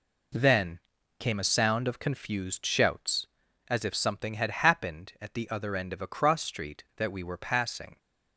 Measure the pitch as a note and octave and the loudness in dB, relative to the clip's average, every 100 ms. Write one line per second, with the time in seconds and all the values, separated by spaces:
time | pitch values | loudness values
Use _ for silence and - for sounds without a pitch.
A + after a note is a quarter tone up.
0 | _ _ _ A#2+ C3+ A#2 F2+ E2 _ _ | _ _ _ 4 6 6 2 -8 _ _
1 | _ _ A#2+ G#2 F#2+ - A2 A2+ B2 A#2+ | _ _ -2 0 2 4 4 4 0 -2
2 | D#3 C3+ - G#2 F#2+ - - - G#2+ C#2+ | -4 -4 -2 -2 -2 -4 -2 4 4 4
3 | - - - _ _ _ _ A#2+ G#2+ - | -4 -4 -6 _ _ _ _ -2 0 0
4 | A2+ G2+ A2 G#2+ A2 - D#3+ E3+ F2+ D#2+ | -2 -2 -6 -2 -4 4 4 4 -4 -8
5 | F#2 - G#2+ A#2+ A2+ G#2+ G#2 G2 F#2 F#2 | -16 -16 -8 -6 -4 -4 -2 -4 -4 -6
6 | F#2+ - D3+ D#3+ - - D2+ - - - | -8 2 2 2 -4 -8 -10 -10 -20 -4
7 | A2 F#2+ F2 F2+ - B2 A#2 - - - | -4 -4 -6 -8 -2 -2 -2 -8 -14 -18
8 | _ _ _ | _ _ _